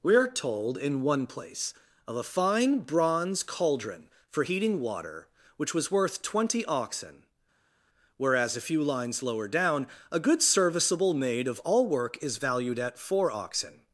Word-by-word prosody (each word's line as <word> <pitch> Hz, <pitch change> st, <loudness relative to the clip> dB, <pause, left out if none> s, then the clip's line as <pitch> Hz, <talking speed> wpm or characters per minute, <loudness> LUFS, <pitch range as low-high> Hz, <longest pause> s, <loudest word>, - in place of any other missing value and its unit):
We -, -, +6 dB
are 255 Hz, +1 st, +7 dB
told 125 Hz, -, -3 dB
in 140 Hz, -1 st, -2 dB
one 140 Hz, -3 st, +1 dB
place -, -, -7 dB, 0.3 s
of 115 Hz, -, -7 dB
a 120 Hz, -, -3 dB
fine 220 Hz, -, +2 dB
bronze 165 Hz, +2 st, +1 dB
cauldron 155 Hz, -6 st, -3 dB, 0.2 s
for 150 Hz, -, +1 dB
heating 190 Hz, +6 st, 0 dB
water 115 Hz, -3 st, -7 dB, 0.3 s
which 150 Hz, +3 st, -3 dB
was 165 Hz, +1 st, 0 dB
worth 195 Hz, -2 st, +1 dB
twenty 225 Hz, +1 st, 0 dB
oxen, -, -, -4 dB, 0.9 s
whereas 125 Hz, -3 st, +2 dB
a 120 Hz, -, -6 dB
few 160 Hz, +3 st, 0 dB
lines 125 Hz, -4 st, -2 dB
lower 110 Hz, -4 st, -4 dB
down 150 Hz, -4 st, +2 dB, 0.2 s
a 170 Hz, -, 0 dB
good 315 Hz, -, +3 dB
serviceable 180 Hz, -, +5 dB
maid 125 Hz, -3 st, -1 dB
of 125 Hz, -3 st, -4 dB
all 230 Hz, +9 st, +3 dB
work 120 Hz, -, -2 dB
is 130 Hz, -8 st, -2 dB
valued 125 Hz, +1 st, -1 dB
at 125 Hz, 0 st, -4 dB
four 195 Hz, +7 st, +1 dB
oxen. -, -, -5 dB
155 Hz, 160 wpm, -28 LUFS, 125-190 Hz, 0.9 s, are